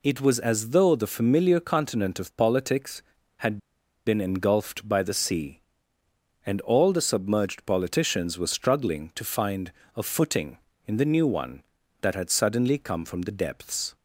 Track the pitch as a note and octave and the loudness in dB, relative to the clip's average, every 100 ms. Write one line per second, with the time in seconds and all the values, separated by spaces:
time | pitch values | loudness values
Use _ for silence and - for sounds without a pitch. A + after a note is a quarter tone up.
0 | C#3 C3+ C#3 A#2 A2+ A2 A2+ D#3+ F#3+ C#3+ | 0 2 2 2 0 0 2 4 6 4
1 | G#2+ - A#2+ D3 F3+ F3 - D#3+ D3 A#2 | 0 0 4 4 4 2 2 -2 0 -2
2 | F#2+ - - - A2+ B2+ - A#2 - - | -2 -4 -10 2 2 2 0 -2 -4 -18
3 | _ _ _ _ A2+ G#2 _ _ _ _ | _ _ _ _ -4 -4 _ _ _ _
4 | - G#2+ F#2+ F#2+ G2 G#2+ - - G#2 G2+ | -2 0 0 0 2 2 0 -14 0 0
5 | F2+ - - F2 C#2+ C#2 _ _ _ _ | 0 -2 -2 -2 -4 -14 _ _ _ _
6 | _ _ _ _ - G2+ - A#2+ F#3 F3 | _ _ _ _ -6 -6 2 4 4 2
7 | - G#2+ F#2+ G#2 G2 - - F#2 F2+ - | 0 -2 0 0 0 -4 -2 -2 0 -2
8 | E3 G2+ F2 E2+ E2+ - - C#3+ A2 D#2 | -2 -2 -4 -4 -4 -2 0 0 0 -4
9 | D#2+ - A2 - G#2 G2 F#2 _ _ - | -8 -10 -6 -2 -2 -4 -8 _ _ -8
10 | G#2+ - D#3+ - D2 - _ _ - G#2+ | -4 0 0 0 -4 -12 _ _ -6 0
11 | D3 D#3+ D#3 F2+ B1+ C2+ _ _ _ _ | 2 2 2 0 -4 -12 _ _ _ _
12 | G2+ F#2 F2+ - G#2+ A#2 B2 C#3+ - E2+ | -2 -2 -4 0 2 2 2 0 -2 -4
13 | E2 F2+ F2 G2 E2 - - - - - | -4 -6 -6 -4 -4 -6 -8 -6 -6 -10